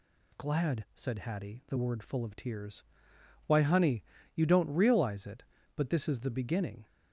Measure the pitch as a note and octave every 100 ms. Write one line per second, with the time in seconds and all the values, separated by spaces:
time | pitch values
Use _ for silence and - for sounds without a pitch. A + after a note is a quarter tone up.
0 | _ _ _ - C#3+ D#3 E3+ A#2 - -
1 | - G#2+ A#2+ G#2 G2+ A#2 _ C3 B2 A#2
2 | - C3 A#2 G2+ B2 G#2+ G#2 - _ _
3 | _ - - _ - D#3 D3 F3+ E3+ A#2
4 | _ - _ - D#3 F3+ D#3+ D3 A3+ A3+
5 | A#2+ G2+ G2+ G2+ _ _ _ - C#3 E3
6 | - B2+ B2+ A#2+ B2 F3+ D3+ G2 - _
7 | _